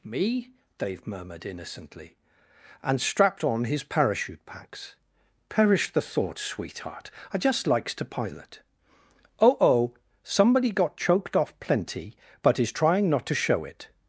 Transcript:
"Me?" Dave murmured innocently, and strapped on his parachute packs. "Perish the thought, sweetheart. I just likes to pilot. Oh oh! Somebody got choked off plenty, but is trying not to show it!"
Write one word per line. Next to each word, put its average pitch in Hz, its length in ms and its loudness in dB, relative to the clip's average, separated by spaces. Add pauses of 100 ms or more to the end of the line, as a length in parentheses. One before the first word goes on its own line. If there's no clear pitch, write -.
"Me?" 208 480 -4 (280)
Dave 95 260 -6
murmured 92 400 -10
innocently, 85 680 -12 (680)
and 135 180 -6
strapped - 440 0
on 120 220 0
his 139 180 -4
parachute 104 640 -2
packs. - 480 -18 (520)
"Perish 208 460 2
the 156 80 2
thought, - 380 -4
sweetheart. - 720 -10 (240)
I 202 40 -2
just 262 280 -2
likes 120 300 0
to 127 100 -6
pilot. 82 540 -8 (800)
Oh 262 200 6
oh! 123 340 4 (300)
Somebody 247 460 4
got 185 260 0
choked - 400 0
off 156 240 0
plenty, 98 560 -2 (260)
but 127 160 4
is 117 140 0
trying 180 380 2
not 139 160 0
to 151 80 -2
show 87 320 0
it!" - 240 -18 (180)